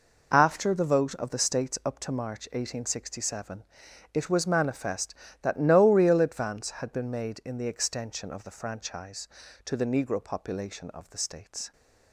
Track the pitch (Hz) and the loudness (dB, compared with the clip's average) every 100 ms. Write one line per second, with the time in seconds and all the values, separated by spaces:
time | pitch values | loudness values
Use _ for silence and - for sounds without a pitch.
0 | _ _ _ 143 156 - 196 185 160 139 | _ _ _ 6 6 4 -2 0 4 4
1 | 139 - 123 127 - 127 131 - 139 - | 4 -4 -6 -2 0 0 -2 -4 -6 -6
2 | - 131 113 107 - 123 123 120 120 120 | -6 -6 -6 -10 -8 -6 -6 -8 -6 -8
3 | - - - 107 - 98 - _ - - | -8 -8 -6 -6 -10 -14 -14 _ -20 -20
4 | - 156 - 180 170 170 147 - 107 92 | -4 -4 2 0 4 2 2 -2 -6 -6
5 | - - - - 131 - 147 170 214 202 | -8 -12 -20 -4 -4 2 6 8 8 8
6 | 175 170 160 - 113 104 - - 120 127 | 6 6 2 0 -6 -6 -10 -10 -8 -6
7 | 123 120 113 110 131 123 120 113 - 127 | -4 -4 -6 -8 -10 -6 -6 -4 -4 -4
8 | 113 - 98 90 101 - 117 110 - 87 | -10 -10 -10 -12 -14 -10 -10 -8 -10 -12
9 | 95 98 - - - - - 123 120 135 | -14 -14 -16 -18 -20 -18 -6 -2 2 0
10 | 127 104 - - - 98 101 - 87 - | 0 -4 -4 -8 -6 -6 -6 -10 -14 -16
11 | - - - 78 - - - _ _ _ | -16 -8 -8 -8 -14 -12 -12 _ _ _
12 | _ | _